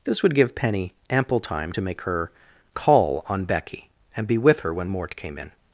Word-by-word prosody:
This - - -2
would 190 -7 +4
give 135 -3 +4
Penny 100 -7 -2 0.2
ample 130 -1 +2
time 80 -4 -6
to - - -4
make 90 -2 -6
her 85 -2 -3 0.4
call - - +4
on 95 -1 -3
Becky - - -5 0.3
and 110 -1 -4
be 115 - +2
with 150 +6 +5
her 80 - -3
when 90 +1 -5
Mort 90 -3 -6
came 70 -2 -11
in. 75 - -12
95 Hz, 210 wpm, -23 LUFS, 90-125 Hz, 0.4 s, with